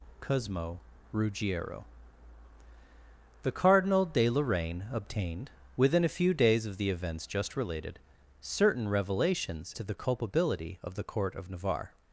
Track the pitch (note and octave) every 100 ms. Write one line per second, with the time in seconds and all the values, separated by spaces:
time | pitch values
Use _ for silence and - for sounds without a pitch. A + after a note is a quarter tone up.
0 | - - - C3+ G#2 F2+ E2 F2 - -
1 | - G#2+ G#2+ G2+ G2+ F2 - - - -
2 | - - - - - - - - - -
3 | - - - - C3+ - F#3 G3 F#3+ F#3+
4 | F3+ C#3 A#2 B2+ C#3 F2+ E2 E2+ G#2 A#2+
5 | G2+ A2 F2+ E2 C3 - - - C3+ E3+
6 | E3+ - F3+ D#3 A#2 A2+ A2 F#2+ G2+ F2
7 | F2 D#2+ - G2 G2+ - G#2 D#2+ D#2 -
8 | - - - - - - G3+ B2 G#2 G2+
9 | F#2+ G2 E3 F3+ - E2 - - G#2 G2+
10 | - B2 G#2+ D#3 F3 F2 E2 F2+ - F#2+
11 | - A2 F#2+ - F2+ F2+ F#2+ C#2+ - _
12 | _